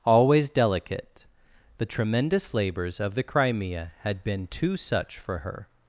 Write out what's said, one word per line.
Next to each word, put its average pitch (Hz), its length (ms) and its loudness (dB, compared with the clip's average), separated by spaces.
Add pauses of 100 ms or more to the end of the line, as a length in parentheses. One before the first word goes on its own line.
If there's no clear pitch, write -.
Always 135 440 6
delicate, - 760 -2 (520)
the 113 80 -2
tremendous 120 680 -2
labors 90 460 -2
of 101 140 -4
the 127 80 -2
Crimea 98 800 -2
had 101 220 -4
been 98 240 -4
too 185 300 -4
such - 420 -4
for 90 200 -8
her. 95 300 -10 (200)